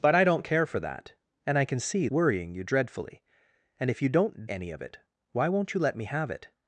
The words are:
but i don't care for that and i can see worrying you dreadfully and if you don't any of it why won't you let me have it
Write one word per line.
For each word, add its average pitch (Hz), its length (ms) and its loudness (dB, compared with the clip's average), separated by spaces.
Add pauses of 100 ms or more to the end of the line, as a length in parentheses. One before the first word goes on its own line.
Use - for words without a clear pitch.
but 151 140 6
i 185 80 6
don't 175 200 4
care 160 220 0
for 110 140 -4
that 76 340 -8 (320)
and 143 120 2
i 139 80 4
can 131 140 -2
see 165 300 0
worrying 107 440 2
you 92 100 -8
dreadfully - 580 -2 (580)
and 127 100 0
if 117 120 -2
you 135 80 2
don't 160 380 2
any 90 220 -6
of 76 120 -10
it - 160 -14 (340)
why 131 160 0
won't 196 240 -2
you 190 80 -2
let 147 160 0
me 113 80 -6
have 143 240 -4
it - 200 -10 (180)